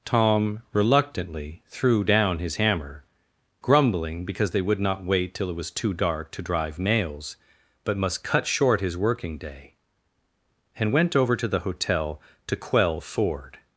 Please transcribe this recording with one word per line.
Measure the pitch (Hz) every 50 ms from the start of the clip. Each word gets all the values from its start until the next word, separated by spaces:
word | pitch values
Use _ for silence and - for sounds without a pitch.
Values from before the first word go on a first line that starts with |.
| _
Tom | - - 117 110 110 107 107 107 104 104 107 - _ -
reluctantly | 104 104 113 135 143 139 - - - 90 87 80 78 73 76 82 - _
threw | _ - - - 127 117 104 98
down | 92 101 110 107 95 87 80
his | 85 85 -
hammer, | - 107 110 101 85 71 71 73 73 _ _ _ _ _ _ _ _ _ _ _ _
grumbling | - - 139 151 143 123 95 85 80 80 82 85 90
because | 95 95 - 107 95
they | - 101
would | 92 98 107 95
not | 98 98 95 95 92
wait | 90 98 92 90 90 _
till | - 98 92
it | 85
was | 85 82 -
too | - - - 107 90
dark | 82 95 87 80 78 78 -
to | - -
drive | 85 - 87 82 78 78 76 78
nails, | 92 98 113 113 92 78 73 73 78 - - _ _ _ _ _ _ _ _ _ _
but | 113 101
must | 98 95 92 - - -
cut | - - 151 -
short | - - - 143 127 113 95
his | 98 90 85
working | 90 98 113 117 - - 85 78
day, | 73 78 76 69 71 - - _ _ _ _ _ _ _ _ _ _ _ _ _ _ _ _ _ _ _ _ _
and | - 110 107 113
went | 156 175 170 -
over | 143 131 120 123
to | - -
the | 107 95
hotel | 90 - 98 87 - - - 92 80 78 76 78 - _ - _ _ _
to | - -
quell | - - - - 117 98 85 80 78
Ford. | - - - - 107 92 76 71 69 - - - _ _ _